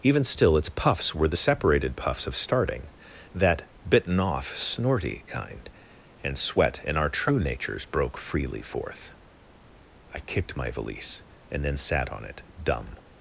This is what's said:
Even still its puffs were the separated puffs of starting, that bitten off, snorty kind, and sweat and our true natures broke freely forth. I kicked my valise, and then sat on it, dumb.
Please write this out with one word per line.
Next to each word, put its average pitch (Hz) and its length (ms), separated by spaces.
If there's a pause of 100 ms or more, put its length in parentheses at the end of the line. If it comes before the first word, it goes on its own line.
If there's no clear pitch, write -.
Even 139 200
still 85 340
its 76 120
puffs - 440
were 78 140
the 78 100
separated 71 600
puffs - 300
of - 80
starting, - 560 (440)
that 90 340 (180)
bitten 92 320
off, 78 360
snorty 117 720
kind, - 420 (540)
and 69 140
sweat - 480
and 78 140
our 76 100
true 143 300
natures 62 460
broke 69 320
freely 64 440
forth. - 540 (960)
I - 60
kicked - 360
my 60 160
valise, - 520 (280)
and 71 140
then 71 120
sat 65 360
on 52 120
it, - 180 (200)
dumb. 57 340 (240)